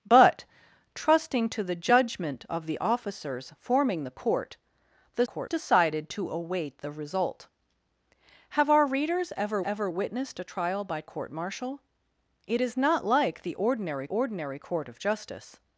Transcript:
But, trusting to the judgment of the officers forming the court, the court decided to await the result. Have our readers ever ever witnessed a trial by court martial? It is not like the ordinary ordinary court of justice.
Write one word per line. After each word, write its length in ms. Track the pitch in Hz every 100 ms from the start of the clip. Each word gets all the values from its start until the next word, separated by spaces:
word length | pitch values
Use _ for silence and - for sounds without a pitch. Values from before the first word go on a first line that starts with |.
But, 400 | - 247 208 - - _ _ _ _
trusting 540 | - - 320 - 247 226
to 140 | -
the 120 | 185
judgment 680 | 175 - 240 233 - 165 131 -
of 160 | 165
the 140 | 160 -
officers 720 | 190 233 202 - - 127 - -
forming 440 | - 254 277 170
the 140 | 131 -
court, 400 | 233 156 - - _ _ _ _ _
the 140 | -
court 280 | 247 -
decided 640 | - 320 - 202 165 156 156
to 200 | - 160
await 480 | 156 170 185 147 _
the 120 | 147
result. 580 | 151 147 190 165 - - _ _ _ _ _ _ _ _ - _
Have 180 | - 285
our 180 | 302 285
readers 460 | 269 302 349 349 -
ever 240 | 208 208
ever 240 | 180 208 202
witnessed 520 | 170 202 240 269 -
a 100 | 180
trial 340 | - 175 196
by 200 | 190 156
court 280 | - 156 127
martial? 480 | 156 180 - 254 285 _ _ _ _ _ _ -
It 120 | 233
is 160 | 254
not 300 | 254 277 339
like 380 | 202 262 226 -
the 120 | 180
ordinary 520 | - 214 254 180 139 135
ordinary 520 | 208 262 196 143 135
court 300 | - 170 139
of 80 | 117
justice. 600 | 196 214 - 92 - - _